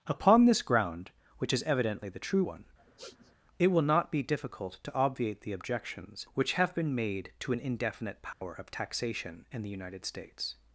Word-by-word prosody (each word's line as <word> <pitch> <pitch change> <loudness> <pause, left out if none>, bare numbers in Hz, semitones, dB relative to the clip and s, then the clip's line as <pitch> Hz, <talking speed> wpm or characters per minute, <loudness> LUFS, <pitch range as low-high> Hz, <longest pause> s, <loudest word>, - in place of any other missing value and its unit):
Upon 200 +10 +8
this 240 -2 +7
ground, 95 -7 +1 0.3
which - - -1
is - - +3
evidently 110 -8 0
the 95 - -12
true 195 -1 +1
one, 185 - -2 0.9
it 180 -1 +6
will 170 -3 +5
not 155 +3 +3
be 150 -3 +1
difficult 130 -10 -5
to 145 - -9
obviate 125 -6 0
the 105 - -6
objections 90 - -7
which 135 - +2
have 180 0 +2
been 160 -5 -1
made 105 -6 -3
to 125 - -1
an 120 - 0
indefinite 125 -2 -4
power - - -9
of - - -14
taxation 110 -8 -5
in 115 - -6
the 105 - -7
United 95 -1 -10
States. 65 - -6
125 Hz, 180 wpm, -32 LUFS, 100-155 Hz, 0.9 s, Upon